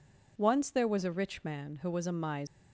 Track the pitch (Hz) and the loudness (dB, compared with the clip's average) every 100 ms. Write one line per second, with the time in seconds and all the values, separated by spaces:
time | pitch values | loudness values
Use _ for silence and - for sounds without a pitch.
0 | - - - - 208 269 285 262 233 208 | -20 -20 -20 2 4 4 2 0 2 2
1 | 180 170 196 - 160 147 147 147 180 175 | 0 -2 -4 -4 -8 -8 -8 -6 -2 -2
2 | 170 175 156 147 143 - - | -2 -2 -2 -4 -6 -12 -20